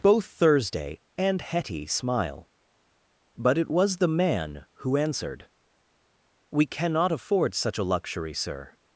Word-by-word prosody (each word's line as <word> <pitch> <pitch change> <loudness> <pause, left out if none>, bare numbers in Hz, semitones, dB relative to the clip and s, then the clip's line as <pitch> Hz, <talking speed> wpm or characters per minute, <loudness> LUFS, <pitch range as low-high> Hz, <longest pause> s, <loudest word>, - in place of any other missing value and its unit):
Both 205 +1 +6
Thursday 115 - +2 0.2
and 190 -1 +1
Hetty 100 - -4
smile, 100 - -2 0.9
but 125 +5 +3
it 165 - +1
was 185 +4 +3
the 180 -1 +3
man 160 - 0
who 130 +1 0
answered; 150 0 -2 1.0
"We 150 0 +3
cannot 170 +3 +1
afford 185 +3 +1
such 110 -2 -1
a - - +1
luxury, 90 -4 -3
sir." 70 0 -6
150 Hz, 125 wpm, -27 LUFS, -, 1.0 s, Both